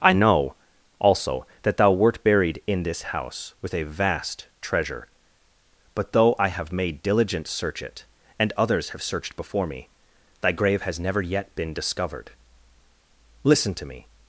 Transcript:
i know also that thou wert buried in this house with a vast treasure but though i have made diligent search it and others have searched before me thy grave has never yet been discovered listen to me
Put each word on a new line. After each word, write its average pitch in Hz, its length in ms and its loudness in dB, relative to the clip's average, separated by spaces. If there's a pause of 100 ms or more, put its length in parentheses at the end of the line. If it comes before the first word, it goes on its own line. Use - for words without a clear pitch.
i 92 120 6
know 92 420 4 (440)
also 78 460 2 (180)
that 104 140 0
thou 101 140 6
wert 104 320 2
buried 95 460 4
in 92 160 0
this 85 180 -4
house - 600 -10
with 95 120 -6
a 82 100 -2
vast 82 640 -4 (140)
treasure 71 460 -4 (840)
but - 180 -4
though 117 260 6
i 98 120 2
have 82 220 -6
made 87 300 -4
diligent 98 460 0
search - 340 -6
it - 240 -14 (320)
and 110 200 0
others 104 320 0
have - 120 -14
searched - 340 -8
before 95 300 -4
me 65 240 -10 (520)
thy 90 100 0
grave 98 300 2
has 85 180 -6
never 95 220 0
yet 92 340 -6
been 80 180 -4
discovered 80 580 -6 (1120)
listen 143 320 4
to - 100 -12
me 64 240 -16 (180)